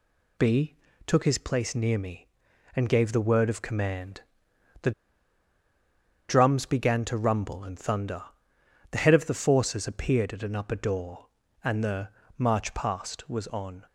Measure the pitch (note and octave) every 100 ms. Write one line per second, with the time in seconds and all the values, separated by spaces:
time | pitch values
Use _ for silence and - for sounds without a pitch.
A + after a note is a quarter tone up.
0 | _ _ _ _ A#2+ A#2+ D#3 _ _ _
1 | - D#3+ D3+ C3 - B2+ A2+ A#2+ A2+ A2
2 | F#2+ F2 _ _ _ _ _ - B2 A#2+
3 | A2+ A2+ G#2+ A2+ A2+ A2 - G#2+ G2 F#2
4 | F#2 F#2+ _ _ _ _ _ - C3 -
5 | _ _ _ _ _ _ _ _ _ _
6 | _ _ - C3+ C3 C#3 - C3 A#2+ A#2
7 | A2+ A#2 A2 G#2+ G2+ F#2 F#2+ F2+ - G#2
8 | G2 F2 - _ _ _ _ _ _ A#2
9 | D#3 D#3 - - - C3+ A#2 G#2+ - -
10 | - B2+ G2+ G2 G#2+ G#2 G2+ G#2+ A2 F#2+
11 | F2 F2 - _ _ _ C3 A2 G#2+ G2
12 | G2 _ _ - B2 G#2+ - - A2+ F#2
13 | - - - A#2 G2 G#2+ G2 F#2 -